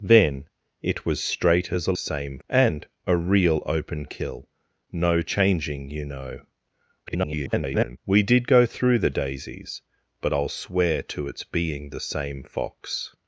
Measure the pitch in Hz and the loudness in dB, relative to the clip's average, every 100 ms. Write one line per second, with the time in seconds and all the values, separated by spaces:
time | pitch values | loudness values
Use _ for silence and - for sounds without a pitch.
0 | 101 113 80 69 69 _ _ _ - - | 8 6 6 0 -10 _ _ _ -4 -2
1 | - 76 - - 87 87 - 90 85 90 | -2 -2 -4 0 4 4 2 -2 0 -2
2 | - 73 71 69 - 127 123 76 - _ | -2 -4 -6 -8 -2 2 2 0 -8 _
3 | - 90 85 98 87 78 - 80 - 78 | 0 0 4 4 6 2 0 -2 -2 -6
4 | 71 - 71 64 - _ _ _ _ 85 | -8 -6 -6 -6 -14 _ _ _ _ 0
5 | 85 85 82 - 98 87 78 71 69 76 | 2 2 0 2 2 2 -2 -6 -6 -6
6 | 73 67 65 64 _ _ _ _ _ _ | -6 -8 -8 -10 _ _ _ _ _ _
7 | - 85 85 76 69 87 71 69 120 62 | -8 -4 -2 -2 -2 -2 -2 -2 -2 -6
8 | - 101 101 123 123 127 120 - 123 120 | 2 2 4 2 4 4 4 0 0 2
9 | 82 71 69 67 64 62 - - _ _ | 2 0 -4 -6 -10 -12 -14 -16 _ _
10 | _ _ 76 73 71 - - 90 87 76 | _ _ -2 0 -2 -6 -4 0 2 0
11 | - - 71 - - - 85 71 73 69 | -4 -6 -6 -8 -6 -2 -2 -4 -8 -10
12 | - 78 71 69 67 - 58 _ - - | -6 -4 -4 -6 -8 -6 -6 _ -10 -10
13 | - _ | -10 _